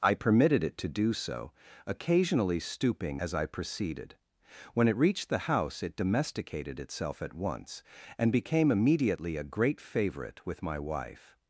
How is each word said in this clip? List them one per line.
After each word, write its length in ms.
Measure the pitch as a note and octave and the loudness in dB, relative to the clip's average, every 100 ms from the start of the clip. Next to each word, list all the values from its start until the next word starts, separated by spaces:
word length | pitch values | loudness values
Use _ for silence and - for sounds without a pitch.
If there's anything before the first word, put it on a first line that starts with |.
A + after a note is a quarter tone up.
I 100 | F#2+ | 2
permitted 500 | G2+ A#2+ A2 D#3 C3+ | 2 4 6 6 4
it 140 | D#2 - | 0 -4
to 80 | F2 | -6
do 260 | C#2+ A2 | -2 -2
so; 380 | A2 - B1 A1+ _ - - | -2 -6 -8 -10 _ -20 -14
occasionally 720 | - G2 - E3+ F3+ D3+ F#2+ E2+ | -10 -8 2 2 4 2 0 -2
stooping 640 | - - B2+ - D#2+ C#2 | -4 -2 -2 0 -4 -4
as 140 | E2+ | -4
I 120 | D#2+ | -2
proceeded. 720 | D#2 - - - F#2 C#2 - - _ _ _ - - | -4 -6 -8 -6 -6 -6 -12 -18 _ _ _ -20 -6
When 140 | - A#2 | 2 2
it 100 | G#2+ | 6
reached 320 | E3+ G3 - | 2 2 -4
the 100 | G2+ | -4
house 440 | - C#3 D2 - | 0 0 0 -4
it 140 | F2+ - | -8 -2
domesticated 840 | F#2+ A2+ D3+ - F#2 D#2 C#2+ C2+ | 0 2 0 -6 -6 -8 -6 -8
itself 440 | C2+ - D#2 - | -10 -6 -6 -4
at 100 | D#2+ | -8
once, 500 | D#2+ F#2+ A#1+ - - _ - - - | -4 -6 -6 -10 -18 _ -20 -18 0
and 140 | A#2 | 2
became 380 | A#2+ - D#3+ D3+ | 2 2 2 4
immediately 680 | G#2 A#2 D#3+ A#2+ E2 E2+ D2+ | 4 4 4 2 0 -4 -6
a 60 | |
great 360 | D2 C#2 B2 D3+ | -6 0 0 -2
favorite 640 | - B2 G2+ C#2+ A#1 - | -4 -2 -2 -4 -12 -10
with 180 | - E2+ | -8 -6
my 160 | D#2+ D2+ | -6 -6
wife. 580 | D2 D2+ A#1+ - - _ | -4 -6 -6 -14 -20 _